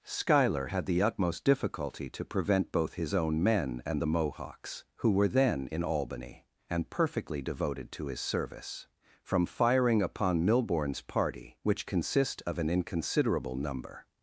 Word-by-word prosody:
Schuyler 70 -2 +3
had - - -2
the 90 +1 +2
utmost 95 -5 0
difficulty 110 - 0
to - - -6
prevent 95 -3 +1
both 80 -1 0
his 85 -5 -3
own 80 -3 +1
men 70 - +1
and - - -2
the - - 0
Mohawks, 80 -2 -3
who 115 - +3
were 100 +1 +4
then 120 - +2
in 85 +2 -2
Albany, 70 -7 -4 0.2
and 85 -1 -2
perfectly 75 -2 -1
devoted - - -4
to 75 - -6
his 65 -3 -5
service, - - -4 0.4
from 90 -1 +2
firing 120 0 +3
upon 90 -2 0
Milborne's 85 - +2
party, - - -3
which - - 0
consist 135 -1 0
of 85 0 -3
an 80 -2 0
inconsiderable 85 -7 0
number. 70 -1 -6
85 Hz, 150 wpm, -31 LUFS, 75-100 Hz, 0.4 s, were